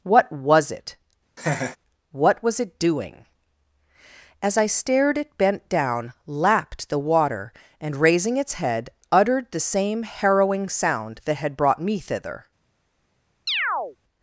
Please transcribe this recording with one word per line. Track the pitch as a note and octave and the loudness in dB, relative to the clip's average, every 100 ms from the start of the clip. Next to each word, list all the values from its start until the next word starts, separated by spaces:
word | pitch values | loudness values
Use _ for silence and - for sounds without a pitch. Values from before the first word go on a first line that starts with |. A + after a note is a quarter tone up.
What | F3+ A#3 - | 6 4 4
was | D3 C3+ D#3 C#3+ | -4 4 4 4
it? | - - - _ _ _ - D#3 - C3 - _ _ _ | -8 -12 -20 _ _ _ -8 -4 -4 -6 -10 _ _ _
What | C#3 D#3+ G3 | 0 2 2
was | A3+ A3+ | -2 -2
it | A3+ _ | -6 _
doing? | E3+ D3 F#2+ - _ _ _ _ _ _ _ _ - - - _ | 0 0 -6 -14 _ _ _ _ _ _ _ _ -20 -20 -20 _
As | G3+ G#3+ | -2 0
I | G#3+ | 0
stared | - - C4 C#4+ C#4+ | -2 0 2 2 0
it | - - | -6 0
bent | G3 G3+ _ | 0 0 _
down, | F3 C3+ A#2+ A#2+ - - | -2 0 -2 -6 -14 -10
lapped | D3 F3+ G#3+ D3+ - - | 0 2 2 -2 -16 -6
the | D3 | -4
water, | D3 D#3+ D3 G#2+ G#2 - _ _ | 2 2 2 -2 -10 -18 _ _
and | D3+ C#3 | -8 2
raising | D#3+ F3 G3+ B3+ | 2 4 0 -2
its | C#4 | -4
head, | - D3 A2+ B2 _ _ | -4 -2 -2 -6 _ _
uttered | F3+ G#3 B3+ B3 | 4 4 0 -2
the | E3 | -6
same | - G3+ G3+ A3 | -2 -2 -2 -4
harrowing | A3 - G3 G3 G3 G3 G3 | -8 -2 2 4 4 0 -4
sound | - E3+ B2 A2 A2+ - | -2 -2 -2 -6 -8 -6
that | C#3+ | -4
had | D3 C#3 | -4 0
brought | C#3+ - | 0 2
me | F3 G#3 | -2 -4
thither. | - G#2+ F#2 A1+ _ _ _ _ _ _ _ _ _ _ - - - E4+ A3 G4 _ _ | -4 -8 -6 -14 _ _ _ _ _ _ _ _ _ _ -6 -4 -2 -4 -6 -12 _ _